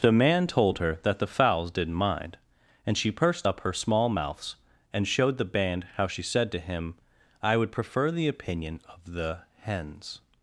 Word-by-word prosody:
The 120 - +8
man 155 +10 +6
told 100 - +3
her 80 -2 0
that - - +1
the - - 0
fowls 85 +1 +3
didn't 85 -1 -2
mind, 85 -3 -1 0.5
and 105 - +1
she 110 0 +2
pursed 175 +7 +2
up 95 - +1
her 95 - -2
small 115 +3 +2
mouths 105 - -3 0.4
and 100 -1 0
showed 130 +5 +3
the - - +1
band 90 -2 -1
how 100 -1 +2
she 90 - -6
said 120 +3 +1
to 90 - -3
him, 85 -1 -6 0.5
"I 110 +1 +4
would 115 -1 +1
prefer 130 +6 0
the 165 -3 0
opinion 80 - -5
of 85 -1 -18
the 80 -2 -4 0.2
hens." 90 -8 -7
100 Hz, 190 wpm, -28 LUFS, 85-115 Hz, 0.5 s, The